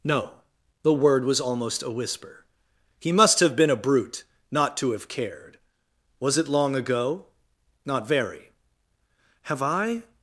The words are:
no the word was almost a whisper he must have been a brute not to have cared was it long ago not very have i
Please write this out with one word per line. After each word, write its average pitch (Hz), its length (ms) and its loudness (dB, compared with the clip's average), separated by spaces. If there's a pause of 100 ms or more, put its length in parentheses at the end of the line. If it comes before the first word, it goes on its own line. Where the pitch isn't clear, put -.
no 139 280 -2 (500)
the 156 140 4
word 135 300 4
was 131 140 0
almost 123 440 -4
a 127 80 -8
whisper - 560 -10 (500)
he 160 140 -4
must 185 280 4
have 160 160 4
been 156 140 6
a 139 60 4
brute 117 480 0 (260)
not 143 280 0
to 127 160 -2
have 104 140 -8
cared - 520 -10 (600)
was 135 200 0
it 156 80 -2
long 143 280 0
ago 127 520 -4 (580)
not 127 220 -4
very 113 480 -4 (840)
have 139 200 -6
i 208 420 -2 (200)